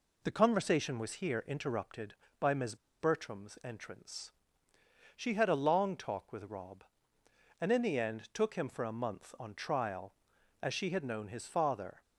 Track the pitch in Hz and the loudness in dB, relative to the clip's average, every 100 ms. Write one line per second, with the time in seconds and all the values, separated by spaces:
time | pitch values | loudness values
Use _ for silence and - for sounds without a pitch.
0 | _ _ - - 226 208 - 160 - 123 | _ _ -6 6 6 6 4 2 2 -4
1 | 110 - 180 117 - 143 139 113 - - | -4 -4 -2 -2 -2 -4 -2 -2 -4 -10
2 | 107 - _ _ 147 139 120 113 _ _ | -12 -14 _ _ 2 2 -2 -6 _ _
3 | 160 160 - 104 101 - 127 110 - 104 | 2 2 -2 -12 -12 -12 -12 -10 -12 -14
4 | - - - _ _ _ _ _ _ _ | -12 -12 -12 _ _ _ _ _ _ _
5 | - - 247 202 185 147 143 180 202 185 | -20 -8 -2 2 4 6 6 4 2 -2
6 | - 98 - 113 107 101 92 95 - _ | -4 -6 -6 -12 -8 -10 -10 -16 -20 _
7 | _ _ _ _ _ _ 175 247 226 135 | _ _ _ _ _ _ 2 2 4 2
8 | 110 110 - - 214 - 135 - 117 113 | 2 -2 -8 0 0 2 -4 -2 -4 -2
9 | 120 95 - - 117 101 - 143 110 92 | -2 -4 -14 -14 -12 -10 0 2 2 -2
10 | 95 _ _ _ _ _ 143 - 190 185 | -8 _ _ _ _ _ -4 -2 0 0
11 | 135 110 104 120 - 175 151 113 95 - | 0 -4 -4 -8 -4 2 2 2 -6 -10
12 | _ | _